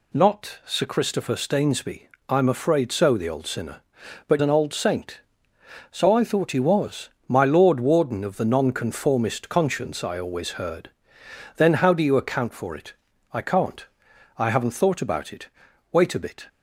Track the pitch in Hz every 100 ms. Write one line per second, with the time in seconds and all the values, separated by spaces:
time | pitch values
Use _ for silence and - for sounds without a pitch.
0 | _ 139 196 202 - - - - 131 -
1 | 135 - - 107 - 143 147 131 - 85
2 | _ _ - 135 127 123 - 147 123 -
3 | 160 113 82 78 - - 80 73 _ _
4 | - - _ 147 143 151 151 - 220 127
5 | - - _ _ _ _ - - - -
6 | 175 226 226 202 170 135 135 202 127 -
7 | - _ - 127 135 160 185 143 127 165
8 | 147 101 101 92 113 131 131 - 117 -
9 | 151 131 113 - - 175 147 - 120 -
10 | 101 87 90 87 87 - 90 82 - _
11 | _ _ - - - - 160 147 185 170
12 | 147 135 - - 117 - 95 76 - -
13 | _ _ _ 120 - 185 135 - - _
14 | _ _ _ - 113 120 120 - 190 175
15 | 110 78 - - - _ _ _ _ 170
16 | 180 - 85 - - _